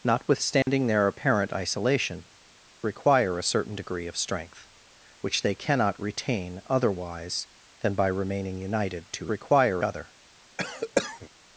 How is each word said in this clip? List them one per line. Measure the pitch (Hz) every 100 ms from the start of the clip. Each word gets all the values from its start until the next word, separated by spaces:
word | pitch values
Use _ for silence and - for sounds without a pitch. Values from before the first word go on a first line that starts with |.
Notwithstanding | 123 117 - 135 - 139 131 135 123
their | 107 101
apparent | - 143 110 98
isolation, | 98 90 104 113 139 - 87 87 - - - - -
require | 110 - 143 135 101 87
a |
certain | - 113 - 104
degree | - 90 85
of | -
strength, | - 90 80 - - - - - - -
which | 101 -
they | 107
cannot | 95 - 139 104 -
retain | 104 - - 110 90 90 -
otherwise | 131 120 92 87 85 87 - - - - -
than | 104
by | 98 95
remaining | 95 95 98 95 92
united | 95 107 98 90 82
to | - 85
require | 104 - 143 123 92
other. | 104 85 76 - - - - - - - 453 - 880 880 87 - -